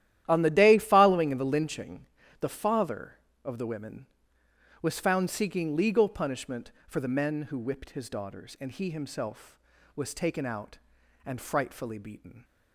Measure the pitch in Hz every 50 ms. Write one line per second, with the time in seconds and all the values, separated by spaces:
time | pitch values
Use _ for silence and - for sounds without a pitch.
0 | _ _ _ _ _ - 165 165 165 160 156 190 202 214 220 208 - - 208 196
1 | 202 202 185 175 160 147 135 127 135 135 139 151 160 147 - - 98 - 87 -
2 | 127 _ _ _ _ _ _ _ - 139 - - - 208 226 226 196 147 107 98
3 | - - - _ _ _ _ _ _ 135 120 117 123 113 113 101 107 110 104 110
4 | 131 _ _ _ _ _ _ _ _ _ _ _ _ _ - _ - 160 - -
5 | - 196 185 185 185 170 - - 214 180 - 185 165 156 147 160 196 226 196 226
6 | 214 196 - - 160 139 131 120 - - 131 120 117 - _ _ _ - - 160
7 | 131 123 127 139 143 151 151 151 151 - 143 127 113 127 143 139 - - - 143
8 | 120 - - 107 101 98 98 92 - - - _ 139 131 - - 196 180 156 156
9 | 143 - - - 123 107 110 - - - _ _ _ _ _ _ _ _ _ -
10 | 135 - - - 180 165 - 170 139 123 113 104 107 - - - _ _ _ _
11 | _ _ _ _ _ - 151 - - - - 147 131 - - - 135 117 110 107
12 | 101 107 104 - _ 90 - 110 120 _ _ _ _ _